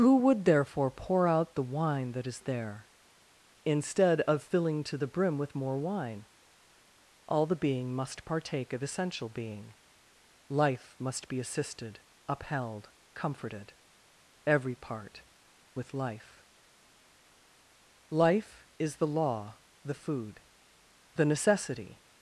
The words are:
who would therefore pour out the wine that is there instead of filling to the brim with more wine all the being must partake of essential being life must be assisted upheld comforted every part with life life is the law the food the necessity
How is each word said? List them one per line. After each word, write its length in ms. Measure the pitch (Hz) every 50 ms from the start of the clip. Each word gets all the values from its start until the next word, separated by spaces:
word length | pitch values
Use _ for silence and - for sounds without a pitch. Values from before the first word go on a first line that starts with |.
who 160 | 226 254 269
would 300 | 262 247 269 269 214 180
therefore 440 | 180 160 147 139 - - 147 139 131
pour 380 | - - - - 185 185 180 175
out 300 | 165 160 165 - -
the 160 | 156 131 123
wine 400 | 131 151 165 156 147 135 131 123
that 160 | 117 127 120 127
is 140 | 120 -
there 500 | - - 131 120 113 107 104 110 - - _ _ _ - _ _ _ _ _ _ _ _ _ _ _
instead 540 | 156 151 151 143 - - - 190 180 165 156 - -
of 140 | 151 143 -
filling 400 | - - 180 170 165 151 151 143
to 140 | - - 135
the 100 | 143 135
brim 300 | - 175 190 185 151 139
with 180 | 143 - -
more 240 | 143 135 135 135 139
wine 480 | 147 175 202 202 139 117 110 101 104 _ _ _ _ _ _ _ _ _ _ _ _ _ _ _ _ _ _ _ _ -
all 200 | - 151 156 156
the 160 | 180 147 -
being 320 | 143 135 127 127 127 127
must 280 | 131 131 - - - -
partake 480 | - 160 160 - - - 139 123 -
of 120 | - 123 135
essential 440 | 139 - - 185 180 - - 123 113
being 460 | 113 127 117 113 104 104 104 113 - _ _ _ _ _ _ _ _ _ _ _ _ _ _ _
life 460 | 139 143 151 143 131 120 - - - _
must 280 | 127 131 127 - - -
be 120 | 135 127
assisted 600 | 123 - - 156 139 - - - 120 110 104 - - _ _ _ _ -
upheld 640 | 143 - - - 151 135 123 113 110 107 - - - _ _ _ _
comforted 580 | - - 151 139 - - 113 110 101 101 - - _ _ _ _ _ _ _ _ _ _ _ _ _ _
every 300 | 147 151 143 127 131 123
part 480 | - - - 120 110 101 - - - - - _ _ _ _ _ _ _ _ _
with 240 | 131 123 - - 135
life 480 | 135 123 107 110 - - - - - _ _ - _ _ _ _ _ _ _ _ _ _ _ _ _ _ _ _ _ _ _ _ _ _ _ _ _ _ _ _ _ _
life 580 | 160 156 165 165 180 220 - - - - - _ _ _
is 200 | 160 156 - -
the 140 | 165 151
law 440 | 147 160 160 139 117 107 104 104 107 - _ _ _ _
the 160 | _ 139 139 -
food 440 | - - 151 127 113 104 - - - - _ _ _ _ _ _ _ _ _ _ _ _ _
the 100 | - 156
necessity 760 | 147 151 147 - 208 208 190 - - 127 113 101 101 117 - _ _ _ _